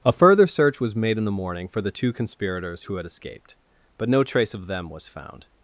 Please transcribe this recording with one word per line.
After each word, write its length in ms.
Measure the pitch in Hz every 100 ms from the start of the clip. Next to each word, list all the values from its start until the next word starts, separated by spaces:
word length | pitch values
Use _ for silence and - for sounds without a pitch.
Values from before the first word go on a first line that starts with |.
A 80 | 127
further 360 | - 180 202 185
search 340 | - 143 -
was 140 | 117
made 240 | 107 110 110
in 60 |
the 120 | 107 98
morning 300 | 92 87 90
for 120 | 110
the 120 | 98
two 240 | - 123
conspirators 680 | 117 113 - 98 90 87 85
who 120 | - 95
had 80 |
escaped, 520 | 85 - - - _ _ _ _ _ -
but 100 | 117
no 160 | 131
trace 300 | 135 131 110
of 120 | 104 90
them 220 | 92 87
was 200 | 78 -
found. 380 | 76 73 - - _